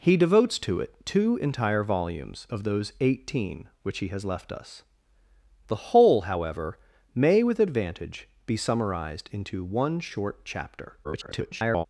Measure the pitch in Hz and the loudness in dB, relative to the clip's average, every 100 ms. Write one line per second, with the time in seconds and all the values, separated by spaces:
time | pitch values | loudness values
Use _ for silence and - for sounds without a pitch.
0 | 170 180 170 214 240 - - 90 - _ | 4 4 6 6 4 0 -2 -2 -4 _
1 | - 196 220 240 147 135 107 107 104 95 | -2 2 2 0 -2 0 0 2 0 0
2 | 85 82 50 - - 107 104 101 104 - | -2 -6 -10 -14 -10 -6 -2 -2 -4 0
3 | 131 131 - 139 92 76 - _ 98 - | 0 0 -4 -6 -6 -8 -16 _ -8 -6
4 | 95 98 98 90 - - - - _ _ | -6 -6 -6 -6 -8 -14 -14 -20 _ _
5 | _ _ _ _ _ _ - - - 240 | _ _ _ _ _ _ -8 -6 4 8
6 | 233 120 101 90 82 80 80 - _ _ | 8 6 2 -2 -2 -4 -8 -8 _ _
7 | _ 123 147 208 240 226 202 120 90 92 | _ 2 4 4 4 2 0 0 -4 -8
8 | 82 - - _ - 110 - 117 104 90 | -12 -12 -18 _ -4 -2 0 0 0 -2
9 | 78 78 - 101 92 98 90 110 143 170 | -6 -10 -10 -10 -8 -8 -4 -2 -2 -2
10 | 165 - 101 - - - - - - - | -6 -6 -6 -8 -10 -10 -10 -14 -18 -14
11 | - - - - - - 113 90 | -10 -10 -8 -8 -8 -2 0 2